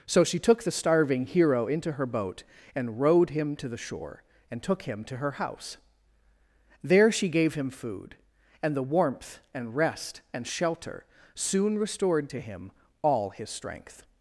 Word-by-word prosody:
So 180 - +6
she 175 +2 0
took 235 +3 +5
the 175 - -1
starving 155 -6 +3
hero 140 -7 +3
into 160 +3 -2
her 135 -1 -3
boat 110 -7 -5 0.3
and 120 -4 -5
rowed 165 +3 +6
him 150 -1 -2
to 135 - -8
the 120 - -8
shore, - - -10 0.3
and 120 0 -10
took 195 -1 -1
him 115 -7 -7
to 130 - -9
her 145 +2 -2
house. - - -7 1.1
There 200 +5 +8
she 205 -2 +1
gave 160 -1 +2
him 140 -3 -3
food, 120 -7 -11 0.5
and 155 -2 0
the 135 - -1
warmth 155 +1 0
and 120 -4 -8
rest 160 +1 -1
and 125 -1 -7
shelter 165 - -4 0.3
soon 210 +2 +1
restored 195 -9 0
to 125 -4 -7
him 95 -4 -13 0.3
all - - +2
his - - -12
strength. - - -11
150 Hz, 170 wpm, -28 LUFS, 130-175 Hz, 1.1 s, There